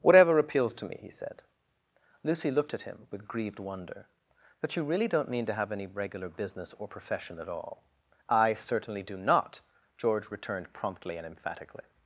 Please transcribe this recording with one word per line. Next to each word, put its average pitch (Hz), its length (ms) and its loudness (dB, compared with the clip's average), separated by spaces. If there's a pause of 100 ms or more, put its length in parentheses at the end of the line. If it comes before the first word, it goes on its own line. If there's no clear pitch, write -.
"Whatever 170 380 10
appeals 139 360 2
to - 100 -10
me," - 140 -8
he 101 100 -14
said. - 340 -10 (800)
Lucy 156 280 0
looked 147 220 0
at 110 80 -6
him - 300 -12
with 104 160 -10
grieved 107 320 -4
wonder. 95 480 -8 (520)
"But - 160 -4
you 170 80 0
really 180 240 0
don't 156 220 2
mean 120 160 -2
to 107 80 -2
have 104 180 -2
any 101 160 -6
regular 95 420 -6
business 92 480 -8
or 104 100 -10
profession 92 520 -8
at 82 100 -8
all?" - 340 -10 (460)
"I 113 240 4
certainly 107 500 -4
do 95 140 -10
not!" 123 440 0 (360)
George 107 340 0
returned 98 420 -8
promptly 92 440 -6
and 82 80 -10
emphatically. 82 580 -10 (220)